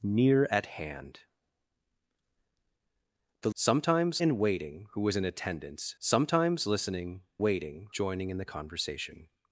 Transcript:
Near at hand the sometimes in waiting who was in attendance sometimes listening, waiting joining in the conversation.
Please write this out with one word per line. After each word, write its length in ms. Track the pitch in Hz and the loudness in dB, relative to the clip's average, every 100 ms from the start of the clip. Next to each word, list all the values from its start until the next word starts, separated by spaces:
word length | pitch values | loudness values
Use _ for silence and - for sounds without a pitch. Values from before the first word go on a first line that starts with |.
Near 440 | 101 107 131 135 139 | 0 4 6 6 4
at 160 | 104 | 0
hand 560 | - - 78 71 69 - _ _ _ _ _ _ _ _ _ _ _ _ _ _ _ _ _ _ _ _ _ _ | -2 -10 -10 -10 -14 -20 _ _ _ _ _ _ _ _ _ _ _ _ _ _ _ _ _ _ _ _ _ _
the 80 | 110 | -2
sometimes 680 | - - 131 170 165 170 165 | 2 4 4 4 2 2 2
in 180 | 165 117 | 2 4
waiting 500 | 107 92 76 82 104 | 2 2 -4 -10 -10
who 100 | 104 | -2
was 160 | 104 98 | 0 2
in 80 | |
attendance 720 | 92 - - 82 73 73 - - | -2 -2 -6 -4 -8 -10 -10 -6
sometimes 640 | - 117 147 165 170 170 104 | 2 2 4 2 2 0 0
listening, 560 | 104 - 90 87 92 _ - | 0 0 -4 -6 -10 _ -2
waiting 500 | 104 95 78 76 104 | 0 0 -4 -12 -12
joining 400 | - 98 95 95 | -4 -4 -2 -4
in 80 | 92 | -6
the 80 | 95 | -8
conversation. 840 | 76 76 85 - 71 - 78 80 _ _ | -10 -8 -6 -6 -6 -10 -14 -20 _ _